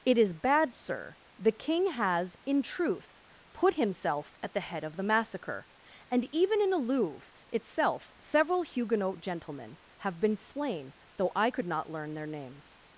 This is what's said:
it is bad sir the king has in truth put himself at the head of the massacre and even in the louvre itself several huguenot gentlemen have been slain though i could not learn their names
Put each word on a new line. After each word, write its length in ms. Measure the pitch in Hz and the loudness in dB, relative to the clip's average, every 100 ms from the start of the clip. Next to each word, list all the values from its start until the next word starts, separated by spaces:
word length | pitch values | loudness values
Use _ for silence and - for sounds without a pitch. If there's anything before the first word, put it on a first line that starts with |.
it 120 | - 240 | 4 6
is 160 | 208 | 4
bad 420 | 160 254 294 311 | 2 2 4 4
sir 420 | - - 127 76 - - - | -2 -6 -6 -8 -16 -20 0
the 140 | 185 | 0
king 400 | 214 - 330 381 | 0 0 2 2
has 460 | 240 196 175 185 - | 2 2 2 0 -4
in 160 | - 277 | 0 0
truth 600 | - - 330 180 - - - - - | 0 -2 0 -2 -6 -20 -20 -20 -20
put 220 | - 370 | 2 2
himself 600 | 392 220 180 170 147 - - | 4 0 0 0 -2 -4 -10
at 100 | 202 | -6
the 60 | 196 | -4
head 240 | - 165 | -4 -6
of 120 | 156 | -6
the 80 | 160 | -4
massacre 640 | 202 220 220 185 - 101 - - - - - | 2 2 0 -6 -6 -8 -10 -20 -20 -20 0
and 180 | 247 233 | 0 0
even 300 | 311 370 415 | 2 4 4
in 80 | 392 | 2
the 60 | 370 | 2
louvre 540 | 233 269 175 139 - - - | 2 2 0 -4 -18 -20 -6
itself 640 | 220 - - 262 127 - - | -6 -4 0 0 0 -10 -14
several 460 | - 294 311 359 | 0 2 4 2
huguenot 560 | 339 247 226 220 190 185 | 0 -4 0 2 0 -2
gentlemen 580 | 190 170 - 143 113 147 - - | -6 -6 -8 -10 -12 -16 -20 -6
have 220 | 202 170 | -6 0
been 160 | 214 | 0
slain 580 | 214 - 277 285 170 135 - - - | 0 -4 -4 -4 -4 -8 -16 -16 -2
though 140 | 180 | 0
i 160 | 190 226 | 2 2
could 180 | - 175 | 0 -2
not 240 | 156 - | -4 -4
learn 220 | 160 151 | -6 -6
their 140 | 156 151 | -6 -6
names 520 | 151 131 143 139 - - | -8 -10 -10 -12 -12 -20